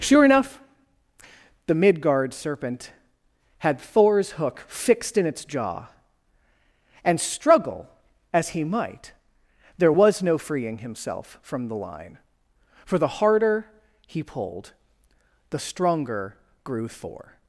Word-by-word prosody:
Sure 285 +2 +8
enough, 270 0 +5 1.1
the 165 - +3
Midgard 155 -8 +3
serpent 130 -4 -7 0.7
had - - 0
Thor's 210 -2 +4
hook - - -5
fixed 235 -1 0
in 200 -5 +3
its 150 - -7
jaw, - - -6 1.1
and 175 -2 +2
struggle 325 +2 +3 0.5
as 170 -1 +2
he 165 -2 -4
might, 215 +10 -5 0.6
there 170 -3 +6
was 200 +3 +5
no 165 -3 +2
freeing 120 -8 -6
himself 115 -1 -10
from 120 -2 -7
the 110 - -8
line; 100 - -12 0.7
for 185 - 0
the 155 -3 +2
harder 215 +3 +2 0.4
he 160 -2 -7
pulled - - -10 0.8
the - - -5
stronger 125 - -3 0.3
grew 115 -4 -6
Thor. - - -16
170 Hz, 115 wpm, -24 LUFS, 135-215 Hz, 1.1 s, Sure